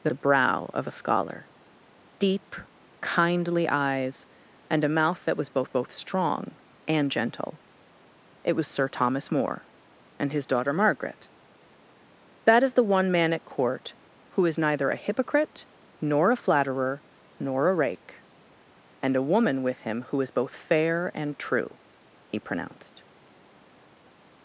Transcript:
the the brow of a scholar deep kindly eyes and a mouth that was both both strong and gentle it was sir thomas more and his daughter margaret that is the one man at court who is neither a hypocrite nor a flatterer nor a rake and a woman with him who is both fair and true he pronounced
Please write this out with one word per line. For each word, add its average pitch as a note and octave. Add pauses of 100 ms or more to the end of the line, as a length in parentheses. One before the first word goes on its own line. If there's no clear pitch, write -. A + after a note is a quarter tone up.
the -
the D#3
brow C3
of C#3
a -
scholar - (680)
deep G3 (460)
kindly E3+
eyes C3+ (420)
and D3+
a C#3+
mouth D#3+
that D#3
was D3+
both B2+
both -
strong - (320)
and D3
gentle - (880)
it E3+
was D3+
sir C3+
thomas C3
more - (500)
and C#3+
his D3
daughter C3
margaret - (1160)
that A#3
is C4
the A#3+
one F#3+
man E3
at D#3+
court - (340)
who F3+
is D#3+
neither D3+
a -
hypocrite - (340)
nor D#3
a B3
flatterer C3+ (340)
nor C#3
a F#3+
rake - (760)
and C3
a C3
woman D#3+
with B2+
him A#2
who C#3
is B2+
both B2+
fair E3
and D3
true - (480)
he G#2+
pronounced - (1400)